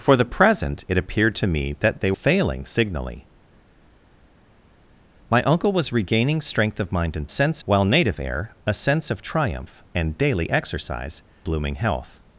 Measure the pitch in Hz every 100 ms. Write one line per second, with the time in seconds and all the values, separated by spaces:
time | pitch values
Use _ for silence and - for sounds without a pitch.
0 | - 131 120 - 202 214 71 73 - 90
1 | 87 - 107 - 101 78 69 73 110 -
2 | 98 95 135 190 123 65 - - 107 78
3 | 64 62 - _ _ - _ _ _ _
4 | _ _ _ _ _ _ _ _ _ -
5 | _ - - 120 131 165 214 185 147 120
6 | 90 110 127 156 - - 107 - 101 90
7 | 82 78 73 - 147 156 - 101 98 143
8 | 131 78 67 64 107 - - 104 - 156
9 | - 104 - 160 131 67 67 - - 90
10 | 80 76 143 98 82 139 - 73 - 60
11 | 65 - _ _ - 78 73 71 107 69
12 | - - _